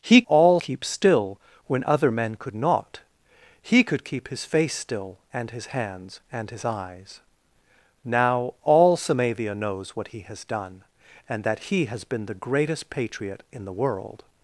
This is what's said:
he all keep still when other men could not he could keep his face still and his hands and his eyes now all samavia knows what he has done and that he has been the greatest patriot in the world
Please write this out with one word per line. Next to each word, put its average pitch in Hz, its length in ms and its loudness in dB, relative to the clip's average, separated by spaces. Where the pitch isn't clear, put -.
he 240 240 8
all 170 340 6
keep - 260 -6
still 107 540 2
when 131 180 0
other 147 260 4
men 113 260 -2
could - 180 -12
not 135 460 -2
he 240 200 4
could - 220 -2
keep - 240 -10
his - 160 -10
face 160 300 0
still 95 440 -8
and 117 180 -6
his 117 160 -12
hands 95 540 -8
and 113 200 -8
his 110 140 -12
eyes 95 560 -8
now 123 480 2
all 170 340 6
samavia 117 580 -2
knows 101 420 -6
what 107 120 -6
he 110 120 -14
has 98 240 -16
done 95 380 -8
and 107 140 -4
that 110 160 0
he 180 280 0
has 110 180 -10
been 110 220 -6
the 104 80 -8
greatest 147 560 -2
patriot 107 600 -6
in 110 140 -12
the 95 80 -10
world 107 520 -4